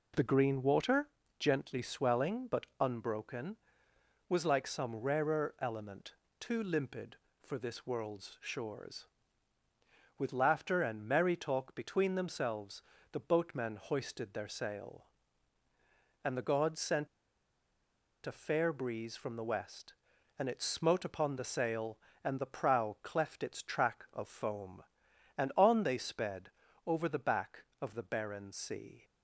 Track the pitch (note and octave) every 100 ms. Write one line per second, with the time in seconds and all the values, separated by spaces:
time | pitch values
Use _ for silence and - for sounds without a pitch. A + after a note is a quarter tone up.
0 | _ - B2 C3+ C#3 C3+ C3 D3 - C#4
1 | D4 _ _ _ D3+ C#3 - C3 A2+ -
2 | B2+ A#2+ D3 A#3 B3+ A#2+ - _ C3+ A#2+
3 | A#2 G#2+ - B2 D3+ A3 _ _ _ _
4 | _ _ _ F3 D#3+ C#3 - - B2+ A2
5 | C3 D3+ D3+ D#3 D3 - C3 A2 G#2 F#2+
6 | - _ _ _ - A#3 G3+ D#3+ C3 A#2+
7 | G#2+ - _ _ - C3 A#2+ - - A#2+
8 | A2 G#2 - - - - A2 G#2 - -
9 | - _ _ _ _ _ _ _ _ _
10 | _ _ C3+ B2+ C3+ D#3 - F3+ C3 G#2+
11 | G#2+ C#3+ F3+ F3 - C3 C3 - - F#3+
12 | F#3+ F#3 F3+ - B2+ G#2+ G2+ - _ -
13 | _ C#3+ - E3+ E3+ C3+ A#2 G#2+ - C#3+
14 | A#2 - G#2+ - G2+ - A2 G#2 G2 -
15 | - _ _ _ _ _ _ _ _ _
16 | _ _ C#3 B2+ A2 C#3+ D#3 D#3+ - D3+
17 | D3+ _ _ _ _ _ _ _ _ _
18 | _ _ - - - D#3 E3 C#3+ B2+ A2+
19 | A2+ - C3+ A2+ A2+ G#2+ - - - _
20 | _ _ _ - C3 - - - E3 F3+
21 | D#3 - D3 C3 B2 - A#2+ A2+ A2 G#2+
22 | _ _ C#3 C3+ C3 - D3+ B2+ G#2+ G2+
23 | - E3 D3+ - B2+ - - - B2 -
24 | - - G#2 - A2 G#2 F#2+ F#2+ - _
25 | _ _ _ - C3+ - G3+ A3+ E3 B2+
26 | - - G#2+ F#2+ F#2 _ _ _ - E3
27 | D#3+ C#3 C3 G#2+ F#2+ - - _ C#3 A2
28 | A2 A#2 G#2+ G2+ G2 - - G#2 A2 A#2
29 | _ _